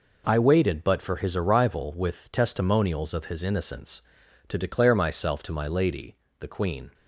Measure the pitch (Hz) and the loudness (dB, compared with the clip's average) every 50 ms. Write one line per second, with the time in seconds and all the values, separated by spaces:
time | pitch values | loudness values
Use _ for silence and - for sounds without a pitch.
0 | _ _ _ _ _ - 113 117 117 135 151 165 147 101 82 78 - 98 95 87 | _ _ _ _ _ 2 2 4 6 6 6 6 4 2 0 0 2 0 0 0
1 | - - 92 - - 92 82 90 85 92 107 120 123 107 90 85 67 76 78 87 | 0 -4 -4 -2 -2 -2 -2 0 2 4 4 4 4 2 0 -4 -6 -6 -4 -2
2 | 92 87 85 - - - - - 117 - - - 95 92 104 110 104 92 80 71 | -2 -2 -2 -6 -16 -6 -2 0 0 0 0 0 2 2 2 2 2 0 0 -2
3 | 78 - - 82 80 - 87 80 85 95 101 90 - - - - - - - - | -4 -4 -4 -6 -6 -6 -8 -6 -4 -2 -2 -2 -4 -6 -10 -10 -8 -10 -10 -10
4 | _ _ _ _ _ _ _ _ _ _ - 92 90 90 - - 120 123 120 101 | _ _ _ _ _ _ _ _ _ _ -4 -4 -4 -4 2 4 6 6 6 4
5 | 85 78 76 - - 82 73 73 - - 82 76 73 73 82 92 95 90 76 67 | 2 0 -2 -2 -2 -2 -4 -4 -6 -8 -6 -4 -4 -2 -2 0 0 0 -2 -4
6 | 60 58 - _ _ _ _ _ - 76 - - 107 92 76 65 64 - _ _ | -12 -14 -20 _ _ _ _ _ -14 -14 -6 -4 -4 -4 -4 -6 -12 -16 _ _
7 | _ | _